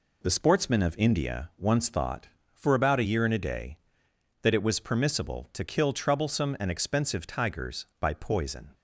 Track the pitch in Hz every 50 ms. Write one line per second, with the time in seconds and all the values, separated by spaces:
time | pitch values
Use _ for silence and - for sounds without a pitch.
0 | _ _ _ _ - 90 - - - 151 180 190 - - 123 107 92 82 - -
1 | 110 117 110 85 67 62 60 60 - - _ _ 87 104 113 117 113 - - 85
2 | 67 62 64 - - - _ _ _ _ _ _ - 147 135 120 131 135 139 127
3 | 113 98 107 113 113 113 113 104 87 73 60 58 58 62 76 _ _ _ _ _
4 | _ _ _ _ _ _ _ _ - - - - 92 110 104 - - - 110 117
5 | 135 147 - - 85 - 64 60 - - - - - - - - 151 139 127 -
6 | - - 143 139 156 143 - - 147 139 139 - 101 92 87 - - - - 143
7 | 147 - - 92 - - - - 120 107 - 78 64 64 - - - _ _ _
8 | - 78 76 - - - 113 92 73 67 - 64 60 71 - _